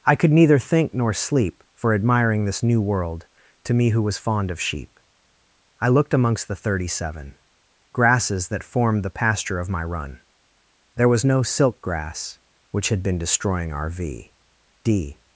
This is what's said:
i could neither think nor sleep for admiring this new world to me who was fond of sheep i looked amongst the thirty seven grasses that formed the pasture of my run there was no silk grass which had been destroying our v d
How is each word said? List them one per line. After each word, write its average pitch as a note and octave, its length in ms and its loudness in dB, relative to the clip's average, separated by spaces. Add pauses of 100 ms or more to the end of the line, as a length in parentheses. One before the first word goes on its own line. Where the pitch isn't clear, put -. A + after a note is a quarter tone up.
i D3 120 4
could D#3+ 160 4
neither D3+ 260 8
think E3 380 0
nor A#2 180 0
sleep A2 500 -2 (120)
for A2+ 180 0
admiring A2 520 2
this G2 180 -4
new A#2 180 2
world F2+ 460 -4 (380)
to - 80 -2
me A#2+ 160 2
who A2 120 2
was G#2 160 -2
fond G#2 320 -2
of F2 100 -8
sheep - 400 -8 (800)
i A#2+ 100 0
looked C3+ 240 2
amongst A#2+ 340 0
the G2+ 80 -6
thirty F#2 440 -4
seven D#2 360 -10 (580)
grasses A#2 540 2
that G2 160 -6
formed A2 400 0
the F#2+ 80 -6
pasture G#2+ 480 -2
of F2 100 -6
my E2+ 140 -4
run D2+ 380 -8 (720)
there B2 140 4
was A#2+ 140 2
no C3 200 2
silk B2 380 0
grass D#2+ 580 -8 (320)
which G#2 180 -2
had F#2+ 140 -2
been F#2 160 -2
destroying E2+ 540 -2
our D2+ 160 -4
v D#2+ 440 -8 (500)
d F2+ 380 -2 (140)